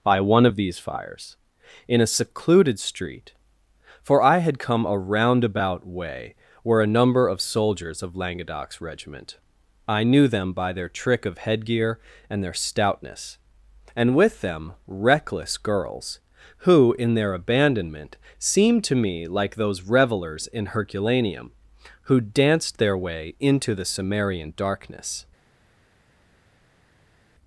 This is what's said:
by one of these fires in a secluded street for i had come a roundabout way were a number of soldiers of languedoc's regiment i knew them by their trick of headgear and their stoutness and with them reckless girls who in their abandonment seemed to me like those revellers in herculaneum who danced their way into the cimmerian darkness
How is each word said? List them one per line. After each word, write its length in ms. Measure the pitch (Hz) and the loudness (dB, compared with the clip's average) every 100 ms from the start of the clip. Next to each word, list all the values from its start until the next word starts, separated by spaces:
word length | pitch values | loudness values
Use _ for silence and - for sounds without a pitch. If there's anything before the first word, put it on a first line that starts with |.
by 160 | 104 98 | 2 2
one 280 | 101 113 123 | 4 6 6
of 100 | 101 | 4
these 220 | 95 85 | -4 -6
fires 580 | - - 50 - - _ _ _ _ - - | -10 -10 -12 -18 -20 _ _ _ _ -20 0
in 140 | 120 | 2
a 60 | 113 | 2
secluded 760 | - 120 - - 180 156 104 | 0 -4 -4 4 6 6 0
street 540 | - - 87 62 - _ _ _ _ _ _ - | -8 -10 -12 -12 -20 _ _ _ _ _ _ -20
for 200 | - 139 | 0 4
i 160 | 123 175 | 6 4
had 200 | 165 139 | 2 -2
come 280 | - 113 95 | -2 -2 0
a 120 | 101 | -2
roundabout 880 | 92 104 120 127 117 101 95 90 92 | 0 2 4 4 2 0 -2 -4 -8
way 500 | 90 82 64 58 _ _ _ | -10 -8 -10 -14 _ _ _
were 160 | 117 113 | 0 2
a 60 | 107 | 4
number 420 | 113 123 127 117 | 4 4 4 2
of 140 | 92 | 0
soldiers 600 | - 113 107 95 82 80 | -4 0 0 -2 -8 -10
of 140 | 95 92 | -10 -8
languedoc's 640 | 90 87 80 78 69 - | -8 -8 -10 -10 -12 -12
regiment 600 | 82 76 - 69 - - _ _ _ _ - | -14 -14 -16 -18 -18 -20 _ _ _ _ -4
i 180 | 107 | 0
knew 220 | 117 139 139 | 4 4 4
them 280 | 107 92 | 2 -4
by 180 | 90 90 | -4 -6
their 160 | 92 85 | -6 -10
trick 380 | - - 120 - | -6 -2 0 -2
of 100 | 85 | -8
headgear 640 | 113 110 110 113 113 113 - - _ | -4 -4 -2 -2 -2 -4 -14 -20 _
and 120 | 104 | -6
their 120 | 92 | -4
stoutness 840 | - - - 101 - 64 - - - _ _ _ - - | -6 -6 0 0 -2 -10 -16 -18 -20 _ _ _ -20 -12
and 220 | 117 120 135 | -2 2 4
with 240 | 214 - | 2 2
them 320 | 95 80 80 - - | -8 -8 -12 -16 -14
reckless 720 | 95 113 151 - 92 - - | -2 2 2 2 -8 -6 -8
girls 640 | - 101 67 - - - _ _ - _ | -2 -2 -4 -10 -14 -18 _ _ -20 _
who 360 | 185 170 120 117 | 4 6 6 4
in 180 | 117 | 0
their 200 | 113 104 | 0 0
abandonment 840 | 92 92 123 147 113 85 76 73 - - _ | -4 -2 2 2 0 -6 -10 -16 -20 -20 _
seemed 460 | - - 220 240 | -2 2 4 2
to 120 | - 131 | 0 0
me 320 | 104 82 82 | 0 -4 -6
like 280 | 98 101 107 | -4 -4 -2
those 260 | 104 95 | -4 -4
revellers 640 | 92 127 131 104 85 78 - | 0 2 2 0 -6 -12 -10
in 260 | 117 98 | -8 -6
herculaneum 800 | 107 101 98 107 127 110 65 60 _ _ _ - - | -6 -6 -4 0 0 0 -4 -14 _ _ _ -20 -20
who 180 | - 131 | 0 2
danced 560 | 107 143 139 160 - - | 2 2 2 2 -2 -2
their 180 | 107 95 | 0 0
way 400 | 90 80 80 - | -4 -8 -12 -4
into 360 | 139 139 127 | 0 0 0
the 100 | 98 | -4
cimmerian 680 | 90 - 95 104 101 90 78 - | -4 -4 -4 -2 -2 -4 -8 -6
darkness 680 | 98 95 - - - - - _ _ _ _ _ _ _ _ _ _ _ _ _ _ _ _ _ _ _ _ _ | -4 -4 -10 -14 -12 -12 -16 _ _ _ _ _ _ _ _ _ _ _ _ _ _ _ _ _ _ _ _ _